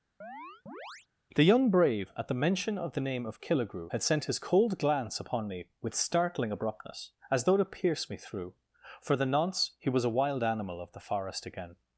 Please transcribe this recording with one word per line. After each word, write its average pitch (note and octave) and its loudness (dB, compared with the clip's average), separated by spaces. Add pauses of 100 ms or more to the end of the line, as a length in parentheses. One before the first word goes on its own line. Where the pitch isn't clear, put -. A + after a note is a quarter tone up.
(1300)
The D3 6
young A#3+ 6
brave C#3+ 4
at A#2 -6
the C3+ -2
mention F#3 0
of E3+ -4
the - -2
name C3 -2
of A2 -8
Killigrew G2+ -2
had A#2 -2
sent D3+ 0
his - -2
cold G3+ 2
glance C#3+ 0
upon G#2+ -4
me F2+ -6 (100)
with A2 -4
startling E3+ 0
abruptness - -6 (180)
as B2+ 2
though F#3 6
to G3 4
pierce - -2
me G2+ -6
through. F#2 -8 (440)
For - 0
the C3 0
nonce D3+ 0
he - 0
was B2+ 2
a A#2+ 2
wild C3+ 0
animal G2 -2
of F2 -10
the G2+ -14
forest F#2+ -4
again. F2 -10 (220)